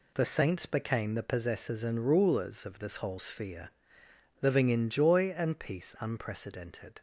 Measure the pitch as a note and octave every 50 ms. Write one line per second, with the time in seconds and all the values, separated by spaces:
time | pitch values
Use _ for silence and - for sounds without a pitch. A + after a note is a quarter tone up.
0 | _ _ _ - B2+ - - - - D3+ F#3 E3+ - - - C#3+ - - C3+ A#2
1 | G#2+ G#2+ A2 A2+ A2+ - - A#2+ A2+ A#2+ A2+ - - - A#2 G#2+ A#2 A#2 A#2 A#2
2 | A#2 C3 D3+ F#3 G3+ F#3 C#3+ G#2 F2+ G2 G2+ - - G2+ G2 - G#2+ G#2 - -
3 | - G2+ F#2 F#2 - - - - G#2+ F#2+ F2 E2+ F2 - _ _ _ _ - -
4 | - - - _ _ _ _ _ - C3+ B2+ C#3 B2+ B2 A#2+ A#2 A#2 A2+ - C#3+
5 | D3 D#3+ F3 F3+ F#3 F#3+ F3 D#3+ E3+ D#3+ D#3 - - - G2 F2+ - - - -
6 | A2+ A2 A2+ A2 - - G2 - - G#2+ - F#2 F2 E2+ - - - F2 - -